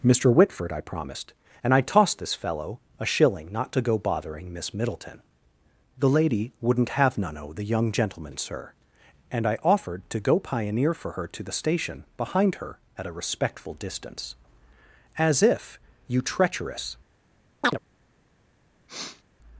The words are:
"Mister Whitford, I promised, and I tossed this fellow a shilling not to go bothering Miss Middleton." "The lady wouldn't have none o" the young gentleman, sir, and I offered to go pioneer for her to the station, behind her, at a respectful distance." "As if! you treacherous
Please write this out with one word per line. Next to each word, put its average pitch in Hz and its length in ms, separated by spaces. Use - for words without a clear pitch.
"Mister 123 280
Whitford, 117 420
I 76 80
promised, - 540
and 123 140
I 135 60
tossed - 380
this - 140
fellow 85 460
a 113 40
shilling 92 460
not 110 220
to 135 80
go 113 180
bothering 82 540
Miss 87 200
Middleton." 101 500
"The 135 120
lady 135 520
wouldn't 120 300
have 139 260
none 82 200
o" 76 140
the 101 140
young 113 260
gentleman, 82 460
sir, - 380
and 117 160
I 110 160
offered 151 500
to 110 100
go 147 180
pioneer 117 540
for - 180
her 87 160
to - 160
the 90 80
station, 151 540
behind 185 480
her, - 160
at 92 100
a 87 60
respectful - 600
distance." - 640
"As 156 260
if! - 380
you 123 140
treacherous - 760